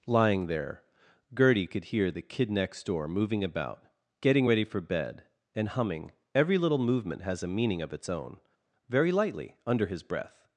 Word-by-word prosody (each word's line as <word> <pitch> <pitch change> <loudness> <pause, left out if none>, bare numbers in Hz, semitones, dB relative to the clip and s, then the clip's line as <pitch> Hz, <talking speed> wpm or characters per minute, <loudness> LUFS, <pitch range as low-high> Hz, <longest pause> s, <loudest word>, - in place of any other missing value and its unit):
Lying 110 -6 +4
there 80 -2 -5 0.5
Gertie 130 -9 +6
could 95 0 -6
hear 100 -2 +1
the 85 - -8
Kid 125 +6 -2
Next 95 -2 -2
Door 75 -2 -2
moving 105 +4 0
about 90 -5 -5 0.3
getting 135 -1 +5
ready 110 -2 +5
for 105 -2 -5
bed 85 - -4 0.3
and 110 -1 -1
humming 105 -8 -3 0.2
"Every 160 +8 +5
Little 165 -4 +3
Movement 120 -9 0
Has 90 -2 -4
a - - -4
Meaning 100 -2 0
of 75 - -7
Its - - -9
Own" - - -6 0.5
very 145 +8 +4
lightly, 205 0 -1
under 120 -3 +3
his 90 -6 -7
breath. - - -7
105 Hz, 175 wpm, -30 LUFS, 90-125 Hz, 0.5 s, Gertie